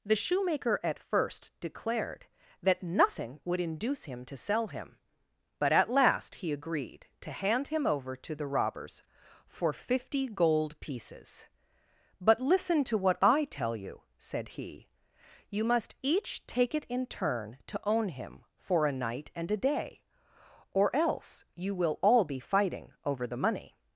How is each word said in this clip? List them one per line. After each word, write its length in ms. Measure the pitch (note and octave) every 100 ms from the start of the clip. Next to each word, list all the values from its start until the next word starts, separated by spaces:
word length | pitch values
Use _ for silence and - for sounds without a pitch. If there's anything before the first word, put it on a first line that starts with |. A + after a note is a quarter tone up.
The 120 | G3+
shoemaker 640 | G#3+ - F#4 F#4 D#4 - -
at 140 | E3+ -
first 540 | - G3+ A2+ - - _
declared 640 | E3+ - A3+ A#3 A#2 - - _ _ _
that 200 | F#3 F3+
nothing 580 | F3 F#3+ G#4 - A#2+ D3
would 160 | - F3
induce 440 | E3+ D#3+ A3+ C#4
him 200 | - B2
to 120 | B2+ C3+
sell 300 | - A3 G#3+
him, 300 | C#3 D2+ - _ _ _ _ _ _
but 120 | C#3+
at 200 | D#3 F#3+
last 440 | C4 A#3 G#2 -
he 160 | - E3+
agreed 540 | D3 E3 D#3+ A2 - - _
to 100 | -
hand 360 | C3+ G3 A#3+ C#4
him 180 | D#4
over 300 | B3+ D3 C3
to 200 | C3 -
the 120 | D3 C#3+
robbers 560 | C#3 A2 - D2 - _ _ - -
for 280 | _ - E3
fifty 540 | C#3 - B3 - C#4 C4
gold 520 | G#3 E3 D#3 D#3 D3
pieces. 720 | - B2+ - C#2 - - - _ _ _ _ _ _ _
'But 200 | F#3 A3
listen 440 | C4 F#4 - D#4+
to 120 | C4 G#3+
what 220 | F#3 E3+
I 240 | G3+ D4
tell 300 | D4+ - A#2
you,' 260 | A2+ F#2+ C2+ _ _
said 320 | - B2+ G#2+ -
he. 320 | G2+ D2+ - _ _ _ - - _
'You 120 | G3+
must 300 | A3+ A#3+ - -
each 460 | C4+ F4 - - -
take 260 | A#3+ B3
it 120 | D4+
in 200 | - B3
turn 540 | B3+ - F3 B2 G#2+ B2+ -
to 120 | -
own 260 | G#3 A3 G#3+
him 360 | C3 F#2 B1 _ _
for 300 | - F3 D3+
a 100 | C3
night 340 | A#2 B2 -
and 160 | - E3+
a 60 | G#3
day, 460 | B3+ C#4+ A#2+ - _ _ _ _ - - _
or 240 | G3 G3+
else 500 | C#4 E4+ - - - -
you 200 | - F#3+
will 240 | F#3 E3+ -
all 240 | G3 A#3+
be 140 | D#3 C3
fighting 520 | - G3 G3+ G2+ C2 -
over 240 | C#3+ C3 A#2+
the 100 | A#2+
money. 380 | F#3 G#3+ - _ _